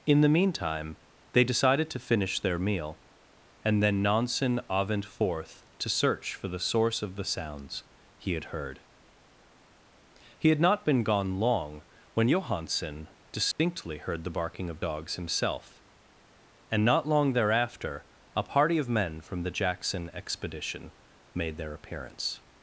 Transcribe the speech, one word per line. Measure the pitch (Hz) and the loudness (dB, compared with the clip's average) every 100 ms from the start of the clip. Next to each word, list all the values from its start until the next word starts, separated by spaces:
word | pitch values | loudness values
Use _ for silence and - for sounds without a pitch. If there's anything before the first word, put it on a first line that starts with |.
| - | 6
In | 147 | 6
the | 147 | 8
meantime | 160 190 170 82 80 78 - - - - | 6 4 0 -4 -2 -6 -10 -18 -20 0
they | 123 | 2
decided | 127 120 131 139 156 | 4 4 4 4 0
to | 123 - | -6 0
finish | 110 95 - | 2 2 0
their | 98 87 | 0 0
meal, | 98 95 78 76 - - - - - - | 0 0 -4 -10 -20 -20 -20 -20 -20 -6
and | 110 107 | 0 4
then | 104 101 | 4 4
Nansen | 101 107 120 - 131 120 - | 4 2 0 0 0 -2 0
Avent | 95 98 104 | -2 0 -2
forth | 98 - 101 82 78 - - - | -4 -2 -2 -2 -8 -16 -20 -8
to | - | -4
search | - 143 98 - | 0 0 0 -6
for | - 95 | -8 -6
the | 90 | -4
source | - 113 113 - | 0 2 2 0
of | 104 | -6
the | 98 | -6
sounds | 95 - 78 73 71 - - - - - | -6 -6 -6 -10 -10 -14 -14 -20 -20 -8
he | 98 | -4
had | 80 | -4
heard. | - 80 69 65 - _ - - - - - - - - - _ - - - - | -4 -8 -8 -12 -20 _ -20 -20 -20 -20 -20 -20 -20 -20 -20 _ -20 -20 -20 0
He | 156 | 2
had | 151 | 4
not | 175 202 | 4 2
been | - 131 | 2 2
gone | 110 104 98 95 | 4 2 2 0
long | 113 107 76 76 - - - | 2 0 -2 -10 -16 -20 -6
when | - 113 | 0 2
Johansen | 180 151 87 85 - 80 73 80 - - | 2 0 -4 -2 -4 -4 -8 -12 -18 -12
distinctly | - - - 170 175 - 76 | -4 -4 0 -2 -2 -8 -6
heard | - 82 | -4 -4
the | 85 | -4
barking | 85 82 - 90 | -4 -4 -4 -6
of | 80 | -4
dogs | 87 78 82 - | -4 -4 -6 -8
himself, | 85 - 110 69 - - - - - - - - - - - | -4 -2 -2 -4 -10 -20 -20 -20 -20 -20 -20 -20 -20 -20 -2
and | 107 | 2
not | 107 151 151 | 4 4 2
long | 151 143 | 2 4
thereafter | 123 107 113 120 - 80 71 - - - - | 2 2 2 0 -4 -8 -8 -14 -20 -6 -4
a | |
party | 101 139 160 165 | 0 2 4 2
of | 123 | 2
men | 113 90 80 | 0 0 -4
from | - 90 | -6 -4
the | 87 | -4
Jackson | 87 95 90 - 92 85 | 0 -2 -2 -4 -4 -6
expedition | 87 - - 87 80 - 73 78 - - - - | -10 -10 -8 -8 -8 -8 -10 -12 -18 -20 -20 -10
made | 90 82 78 | -4 -4 -6
their | 78 | -8
appearance. | 73 - 80 62 60 - - - - | -10 -10 -10 -10 -8 -8 -10 -18 -20